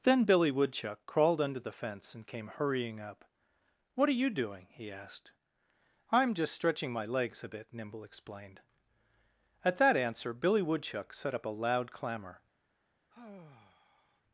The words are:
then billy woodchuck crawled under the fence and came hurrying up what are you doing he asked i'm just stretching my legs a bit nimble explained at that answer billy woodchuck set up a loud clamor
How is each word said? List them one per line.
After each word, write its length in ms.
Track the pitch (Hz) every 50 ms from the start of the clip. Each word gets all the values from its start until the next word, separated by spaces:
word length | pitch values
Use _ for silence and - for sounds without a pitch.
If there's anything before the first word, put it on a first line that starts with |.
| -
then 200 | 254 254 262 226
billy 260 | 185 190 175 170 151
woodchuck 560 | 131 135 139 135 127 - - 107 107 _ _
crawled 360 | - - 156 151 165 170 151
under 180 | 147 139 135 127
the 120 | 104 110
fence 440 | 101 - - 113 101 98 - - -
and 100 | 117 110
came 220 | - - 117 107
hurrying 520 | 104 - - 147 139 135 127 120 117 110 107
up 260 | 104 104 101 _ - _ _ _ _ _ _ _ _ _ _ _ _ _ _
what 160 | 247 277 294
are 100 | 269 233
you 120 | 262 269
doing 380 | 214 143 117 104 98 92 92 _
he 200 | _ - 113 104
asked 440 | 98 98 101 98 - - _ - _ _ _ _ _ _ _ _ _ _ _ _ _ _ _ _
i'm 240 | 226 247 262 247 214
just 200 | 165 160 143 -
stretching 380 | - - 170 160 - - 131
my 140 | 120 117 107
legs 380 | 107 123 131 123 110 - - -
a 60 | 104
bit 180 | - 107 113 _ -
nimble 320 | 117 110 104 110 110 107
explained 560 | 104 - - _ - 101 101 101 95 95 95 _ _ _ _ _ _ _ _ _ _ _ _ _ _ _ _ _ _ _ _ -
at 120 | 180 180
that 220 | - 277 277 226
answer 340 | 139 123 117 113 - - 120
billy 300 | 117 120 143 180 220 214
woodchuck 500 | 180 156 160 156 - - - 104 98 _
set 220 | - - - - -
up 120 | 117 -
a 100 | 110 107
loud 360 | 107 113 117 123 123 123 120
clamor 500 | - - - 120 117 110 98 90 92 - _ _ _ _ _ _ _ _ _ _ _ _ _ _ _ 233 240 220 202 190 170 151 135 117 107 98 _ _ _ _ _ _ _ _ _ _ _ _